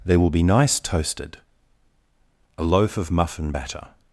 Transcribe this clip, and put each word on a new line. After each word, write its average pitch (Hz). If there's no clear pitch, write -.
They 90
will 87
be 82
nice 113
toasted. -
A 80
Loaf 92
of 87
Muffin 85
Batter. 69